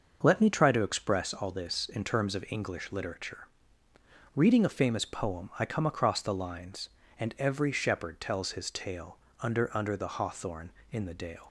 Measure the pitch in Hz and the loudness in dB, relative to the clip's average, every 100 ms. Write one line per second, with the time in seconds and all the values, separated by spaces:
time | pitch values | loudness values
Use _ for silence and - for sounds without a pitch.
0 | _ _ 143 185 214 - 147 123 101 - | _ _ 4 8 4 8 6 6 2 -2
1 | - 95 - - 98 92 85 - - 110 | 0 0 0 -4 -4 -4 -4 -4 -4 -6
2 | 98 117 101 95 - 110 98 87 - 98 | 0 0 0 -2 -4 -6 -4 -6 -6 -6
3 | 90 82 - - - _ _ _ _ _ | -6 -8 -12 -12 -18 _ _ _ _ _
4 | _ - - - 190 247 196 - 131 110 | _ -20 -6 4 6 8 4 4 2 2
5 | - - 110 90 95 - 113 - 156 - | -4 -4 -4 -4 -10 -6 -4 0 -2 2
6 | 117 - 110 95 90 87 90 101 - _ | 2 2 -2 -4 -4 -8 -12 -12 -14 _
7 | _ - 113 - 139 139 147 131 - 101 | _ -6 -6 -2 -2 0 0 0 0 0
8 | 85 80 - 98 95 - - - 104 90 | -2 -8 -4 -2 -2 -6 -8 -8 -8 -8
9 | 82 - _ _ 117 117 117 110 104 101 | -10 -18 _ _ -2 0 0 0 -2 -2
10 | 92 - 98 - 92 80 85 - - 113 | -4 -4 -4 -4 -8 -8 -12 -18 -8 -6
11 | 95 82 87 85 - | -6 -6 -10 -10 -16